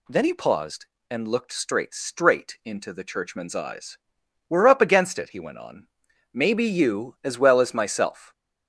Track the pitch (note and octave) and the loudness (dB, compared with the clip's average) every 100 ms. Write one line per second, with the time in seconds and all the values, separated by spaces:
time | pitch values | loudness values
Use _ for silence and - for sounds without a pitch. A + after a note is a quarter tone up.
0 | - D3 D4+ F4 C#3+ F2 D#2 - - _ | -2 0 0 0 0 0 -2 -14 -18 _
1 | _ A#2 A2 B2 _ - - A#2+ - - | _ -8 -2 -4 _ -10 -2 -2 -2 -10
2 | - - E3+ F2+ - - A2+ G2+ G2+ F#2 | -12 2 2 2 -4 -16 -12 -10 -10 -12
3 | F#2 G2+ F2+ F#2 F2 F#2 C#2 G1+ - - | -10 -8 -8 -10 -8 -8 -8 -12 -16 -20
4 | _ _ _ _ _ E3+ A#3+ C4+ F#3 F#3+ | _ _ _ _ _ 4 4 4 4 4
5 | F3+ - - F#2 D#2+ A#1 A#1 D#2+ _ _ | 2 -6 -10 -12 -14 -14 -18 -20 _ _
6 | _ _ _ A#2+ E3 A3+ A#3 F3 C3+ G2+ | _ _ _ 0 0 2 0 2 2 2
7 | A#2 _ C#3 B2 C3+ B2+ B2 A#2+ G#2 - | -6 _ -8 4 6 6 4 0 -4 0
8 | F#2 - - _ _ _ | -2 -2 -20 _ _ _